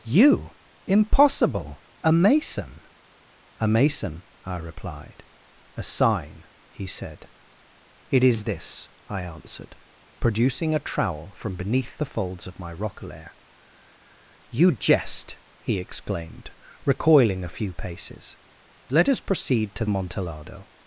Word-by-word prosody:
"You? 200 - +4 0.3
Impossible! 215 +8 +3 0.2
A 160 - +4
mason?" 200 - +3 0.7
"A 110 - 0
mason," 110 - +2 0.2
I 90 -1 -6
replied. 85 -1 -12 0.5
"A - - -5
sign," - - +1 0.2
he 95 - -9
said. - - -1 0.8
"It 130 -2 +3
is 115 -5 +5
this," - - -3 0.2
I 95 -3 -5
answered, 85 -3 -6 0.4
producing 125 +8 +2
a 155 - +1
trowel 95 - -4
from 95 0 -7
beneath 115 +8 -3
the 150 - -2
folds 95 -7 -5
of 90 - -13
my 85 -2 -10
roquelaire. 100 +4 -9 1.1
"You - - +4
jest," - - +2 0.2
he - - -2
exclaimed, 85 -2 -6 0.3
recoiling 135 - +4
a 85 - -9
few 105 -4 -4
paces. 85 +1 -5 0.5
"Let 165 +5 +4
us 275 - +3
proceed 115 - +1
to 110 - -3
Amontillado." 95 -6 -5
110 Hz, 115 wpm, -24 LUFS, 90-140 Hz, 1.1 s, is